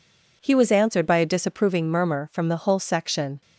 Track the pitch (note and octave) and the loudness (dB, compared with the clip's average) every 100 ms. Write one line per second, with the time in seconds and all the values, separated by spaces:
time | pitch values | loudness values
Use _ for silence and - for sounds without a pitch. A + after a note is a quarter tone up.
0 | _ _ _ _ - C4+ A#3 G3+ A3 F#3 | _ _ _ _ 0 2 4 4 2 0
1 | D#3+ E3+ D#3+ F3+ G3 - G3+ F3 D#3+ E3 | 2 2 2 -2 -4 -2 0 0 -2 0
2 | F3 C#3+ D3+ - E3 E3 - F#3+ - E3+ | 0 -2 -6 -4 -2 -2 0 -2 -2 -4
3 | - - C#3 C#3 _ | -4 -6 -6 -8 _